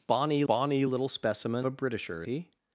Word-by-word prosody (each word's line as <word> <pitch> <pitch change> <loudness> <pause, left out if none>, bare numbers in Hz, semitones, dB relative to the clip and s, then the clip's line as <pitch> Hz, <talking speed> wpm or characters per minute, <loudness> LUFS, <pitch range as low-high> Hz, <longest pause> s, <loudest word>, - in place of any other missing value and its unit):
Bonny 145 -1 +3
bonny 140 -1 +3
little 130 0 +1
specimen 115 -1 -1
a 130 - +1
Britisher, 115 -11 -4
he?" 150 - -5
130 Hz, 155 wpm, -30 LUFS, 115-140 Hz, -, Bonny